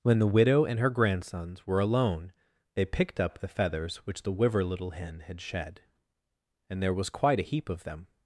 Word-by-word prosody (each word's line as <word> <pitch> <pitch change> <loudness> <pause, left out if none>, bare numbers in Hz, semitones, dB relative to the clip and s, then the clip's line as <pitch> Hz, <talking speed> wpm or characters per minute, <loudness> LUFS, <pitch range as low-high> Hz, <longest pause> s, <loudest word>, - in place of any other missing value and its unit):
When 120 -1 +6
the 110 -1 +4
widow 120 +8 +6
and 120 -4 -3
her 135 +3 +4
grandsons 90 -6 -1
were 95 0 +2
alone 100 -5 +1 0.4
they - - +1
picked - - -2
up - - -1
the - - -8
feathers 80 +2 -3
which 95 -1 -9
the 100 - -2
wiver 105 0 +2
little 90 0 -5
hen 85 -2 -11
had 85 +2 -13
shed, - - -7 0.9
and 95 0 -6
there 95 -1 +1
was 95 0 -2
quite 140 -1 +3
a - - -4
heap 150 -6 -3
of 90 0 -6
them. 80 +2 -11
95 Hz, 205 wpm, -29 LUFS, 90-115 Hz, 0.9 s, When